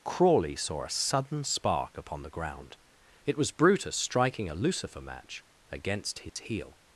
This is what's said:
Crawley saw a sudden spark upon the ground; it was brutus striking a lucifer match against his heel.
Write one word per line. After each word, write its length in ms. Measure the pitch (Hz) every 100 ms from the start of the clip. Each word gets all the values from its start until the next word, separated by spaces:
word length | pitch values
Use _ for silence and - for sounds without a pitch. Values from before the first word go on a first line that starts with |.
Crawley 520 | - - 180 143 78
saw 280 | 71 - 73
a 60 | 64
sudden 540 | - - 139 135 151
spark 540 | 139 - 107 78 64 -
upon 260 | - 73
the 80 | 71
ground; 460 | - 78 69 67 - _ _ _ _ -
it 100 | 139
was 140 | 135
brutus 440 | - 165 202 82
striking 540 | - - 123 127 - 92
a 60 |
lucifer 460 | 78 147 - - 78
match 440 | 67 64 - - _ _ _
against 500 | 71 95 101 - -
his 200 | 107 -
heel. 400 | - 104 65 - _